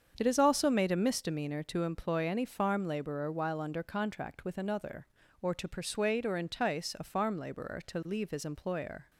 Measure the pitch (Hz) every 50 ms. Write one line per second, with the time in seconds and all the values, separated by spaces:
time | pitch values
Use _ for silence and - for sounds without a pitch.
0 | _ _ - - 220 247 247 277 277 285 285 - - 294 247 214 190 180 180 175
1 | 208 254 247 - - 175 160 151 147 143 147 151 156 - - 170 170 165 165 -
2 | - 180 165 165 160 165 190 233 254 - - - 202 196 196 202 196 170 151 147
3 | 143 160 143 143 147 151 160 165 156 160 160 156 151 156 151 165 170 - - 208
4 | 208 214 - - - - - - - 185 180 196 190 202 208 208 - - - -
5 | - _ _ _ - _ _ _ - 180 175 - - 175 - 185 175 - - 220
6 | 208 214 220 240 233 220 185 175 170 165 - - 247 208 147 151 - - - -
7 | 165 - - 190 208 220 202 160 131 135 - - - - - - - - - 170
8 | 165 170 196 220 214 170 - 147 - 156 147 - - 185 180 165 135 - - -
9 | - _ _